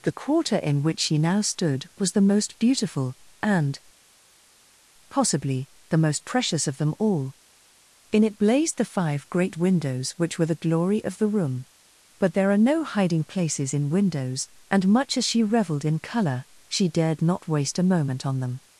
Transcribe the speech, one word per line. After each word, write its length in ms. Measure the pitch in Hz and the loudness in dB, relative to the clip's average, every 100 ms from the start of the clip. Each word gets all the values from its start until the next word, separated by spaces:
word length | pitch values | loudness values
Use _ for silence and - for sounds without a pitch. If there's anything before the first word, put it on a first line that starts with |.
The 80 | - | -4
quarter 440 | - - 320 - | -4 0 0 2
in 260 | 190 156 143 | -2 0 0
which 180 | 151 - | 0 -2
she 200 | - 151 | 0 2
now 220 | 165 202 | 2 0
stood 460 | 208 - 170 135 - - | -2 -2 -2 -2 -6 -6
was 140 | 190 | -2
the 120 | 214 | 2
most 320 | 196 208 - - | 4 2 0 0
beautiful, 580 | 233 269 196 147 131 - - - | 0 2 -2 -4 -4 -6 -20 -6
and, 360 | 214 190 143 139 - _ _ _ _ _ _ _ _ _ _ _ _ | 0 2 0 -4 -14 _ _ _ _ _ _ _ _ _ _ _ _
possibly, 640 | - 247 156 139 131 135 - - | -2 0 0 -2 -4 -6 -16 0
the 80 | 160 | 2
most 260 | 160 147 | 2 0
precious 420 | - 254 233 160 - | -4 -4 -2 -2 -4
of 120 | 135 | -2
them 180 | 151 - | -2 0
all. 380 | 220 170 135 - _ _ _ _ _ _ _ | 0 0 -4 -10 _ _ _ _ _ _ _
In 120 | 214 | 2
it 160 | 214 208 | 2 2
blazed 380 | 208 262 320 - | 2 2 0 -2
the 140 | 226 | -4
five 380 | - 165 143 - | -2 -2 -2 -2
great 260 | 185 185 160 | -2 -2 0
windows 600 | 180 180 143 127 127 - | 2 2 0 -4 -6 -4
which 220 | 165 - | -4 0
were 100 | 160 | -2
the 120 | 160 | 0
glory 420 | 165 165 180 214 | 0 0 0 0
of 140 | - 185 | -4 -2
the 100 | 214 | -2
room; 400 | 208 151 127 - _ _ _ _ _ | 0 -2 -4 -10 _ _ _ _ _
but 160 | 190 | 0
there 160 | 196 196 | 2 2
are 160 | 202 233 | 4 4
no 160 | 320 | 2
hiding 400 | 285 208 185 170 | 0 0 0 0
places 500 | 156 190 165 - 139 | -2 -4 -4 -2 -2
in 160 | 143 143 | -2 0
windows, 600 | 175 202 156 127 131 - - - | 0 0 -2 -6 -6 -10 -14 -2
and 200 | 196 190 | 2 4
much 280 | 226 277 262 | 2 2 -2
as 80 | |
she 200 | 220 233 | 0 0
revelled 420 | 214 233 190 147 151 | 2 0 0 -2 0
in 140 | 156 | -2
colour, 460 | - 233 175 127 - - _ | -4 -2 -2 -2 -8 -20 _
she 200 | - 185 | -2 0
dared 340 | 170 160 151 | 2 0 2
not 260 | 165 185 - | 0 0 -2
waste 300 | 151 139 - | -2 -2 0
a 60 | |
moment 420 | 185 180 139 131 143 | 2 2 0 -4 -4
on 140 | 131 | -4
them. 220 | 127 127 _ | -4 -8 _